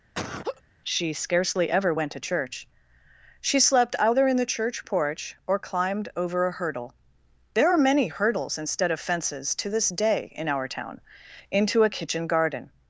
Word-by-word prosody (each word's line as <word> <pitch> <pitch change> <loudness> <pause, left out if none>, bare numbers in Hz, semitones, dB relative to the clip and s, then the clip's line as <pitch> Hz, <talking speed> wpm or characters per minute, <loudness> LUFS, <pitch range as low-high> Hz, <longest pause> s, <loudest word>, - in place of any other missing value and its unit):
She 165 -3 -1
scarcely 175 +1 +1
ever 180 -2 +2
went 155 -2 -2
to - - -9
church. - - -4 0.7
She 275 -2 +3
slept 245 -2 +6
either 235 +5 +4
in 260 - +3
the 250 -1 +1
church 230 +2 -3
porch 155 -6 -3
or 195 +1 +2
climbed 195 +2 -3
over 180 +1 0
a 180 - 0
hurdle 155 -9 -6 0.6
(there 360 - +4
are 290 -6 +5
many 270 -6 +4
hurdles 205 -1 -1
instead 170 +3 -1
of 160 - -1
fences 150 -6 -2
to 205 - -4
this 215 -2 +2
day 215 +5 0
in 155 -1 -5
our 135 -2 -1
town) - - -9 0.5
into 210 +3 +4
a 215 -2 +3
kitchen 165 0 -3
garden. 160 -2 0
180 Hz, 165 wpm, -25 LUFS, 160-220 Hz, 0.7 s, slept